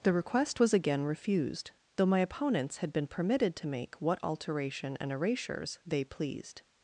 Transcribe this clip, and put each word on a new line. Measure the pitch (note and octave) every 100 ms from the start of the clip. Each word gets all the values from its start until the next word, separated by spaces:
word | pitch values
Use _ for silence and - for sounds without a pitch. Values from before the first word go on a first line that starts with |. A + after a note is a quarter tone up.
The | G3
request | F3 - A#3+ D4 -
was | A#3
again | G3+ D3+ C#3
refused, | C#3+ D3+ - G3 C3 - - _ _ -
though | F#3+
my | F#3+
opponents | F#3 - C#4+ F#3 C3+ -
had | D#3
been | D#3 D3
permitted | - F3+ C4 G3+ -
to | D3+
make | C3 A#2+ -
what | D3+ F3+
alteration | E3+ D#3 - D3+ C#3 - C3+ C3+
and | C#3
erasures | C3+ F3+ B3 - - - - F3
they | D3+ C3+
pleased. | - D3 - - - _ _